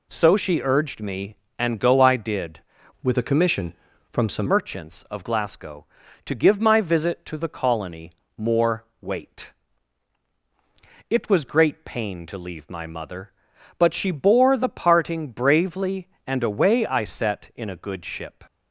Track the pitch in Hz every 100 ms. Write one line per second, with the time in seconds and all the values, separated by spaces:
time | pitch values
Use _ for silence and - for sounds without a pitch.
0 | _ - 160 196 - 160 135 139 151 -
1 | 104 95 98 - _ - 120 110 123 135
2 | 131 127 110 104 82 78 _ _ - _
3 | 127 120 - 143 175 - 87 - _ _
4 | _ - 110 - 110 202 - 95 80 -
5 | - 104 87 113 104 - 82 73 _ _
6 | - - - 123 160 202 220 220 170 165
7 | 160 - - 156 156 - 127 117 92 82
8 | 82 _ _ - 110 113 117 113 _ _
9 | 92 92 - - - _ _ _ _ _
10 | _ _ _ _ _ _ _ _ _ -
11 | _ 226 - 185 135 151 160 - - 127
12 | 107 90 82 95 90 82 - 87 82 82
13 | 80 90 98 _ _ _ - _ 170 -
14 | 190 151 196 240 262 262 254 - 175 170
15 | 165 165 147 110 127 156 185 190 190 190
16 | 175 _ - 131 113 104 180 247 208 127
17 | 107 - 110 104 - - 107 92 104 92
18 | - - 80 _ - _ _